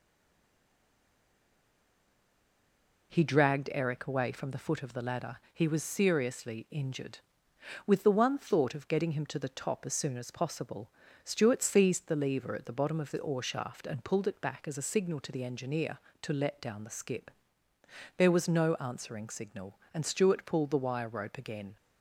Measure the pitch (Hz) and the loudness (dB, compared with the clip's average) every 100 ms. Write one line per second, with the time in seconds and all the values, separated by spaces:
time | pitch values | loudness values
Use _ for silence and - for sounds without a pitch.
0 | _ _ _ _ _ _ _ _ _ _ | _ _ _ _ _ _ _ _ _ _
1 | _ _ _ _ _ _ _ _ _ _ | _ _ _ _ _ _ _ _ _ _
2 | _ _ _ _ _ _ _ _ _ _ | _ _ _ _ _ _ _ _ _ _
3 | _ - 143 135 139 139 135 143 127 123 | _ 2 4 6 6 4 -2 -2 -2 -4
4 | - 131 123 - 139 131 - 151 127 123 | -4 -2 -2 -4 -8 -8 -4 -4 -4 -6
5 | 123 123 123 123 _ - 160 156 - - | -4 -6 -8 -14 _ -2 0 0 -4 2
6 | 196 160 123 - 120 113 - 151 135 - | 4 4 0 -4 -8 -10 -6 -4 -4 -6
7 | - - _ _ _ _ - - - 196 | -12 -14 _ _ _ _ -16 -8 2 6
8 | 208 202 247 277 - 185 127 151 - 156 | 6 6 4 2 2 2 2 -2 -2 0
9 | 165 147 147 147 135 - - - 160 - | 2 -2 -4 -4 -6 -6 -4 -4 -4 -2
10 | 156 123 120 - 165 - - - 117 _ | -2 -4 -10 -4 -4 -2 -8 -8 -12 _
11 | - - - - 220 262 - 202 190 175 | -20 -20 -10 4 6 6 4 6 6 4
12 | - 151 139 135 113 110 - 123 147 160 | -2 -2 0 -2 -4 -8 -6 -2 -2 -2
13 | 143 160 160 131 - 120 - - - 127 | -4 -4 -4 -4 -4 -6 -6 -8 -8 -8
14 | - 196 185 - 139 135 - 139 - 220 | 0 0 0 -2 -6 -6 -8 -6 -2 -2
15 | 180 151 - 127 123 123 127 156 147 - | 0 -6 -6 -6 -6 -6 -4 -2 -2 -6
16 | _ _ - 143 143 - 120 104 107 - | _ _ -4 0 0 -4 -10 -8 -10 -12
17 | - 117 - _ _ _ _ _ _ - | -8 -8 -8 _ _ _ _ _ _ -20
18 | - - 180 175 180 170 160 165 123 120 | -20 4 6 6 4 2 2 0 -4 -8
19 | - 110 107 - 107 - 95 - _ 170 | -10 -10 -10 -10 -10 -10 -12 -16 _ -6
20 | 143 - 190 - - 165 143 143 127 123 | -4 4 4 4 0 0 2 0 0 -2
21 | 117 110 104 - 123 107 101 101 _ _ | -4 -6 -6 -8 -10 -10 -10 -14 _ _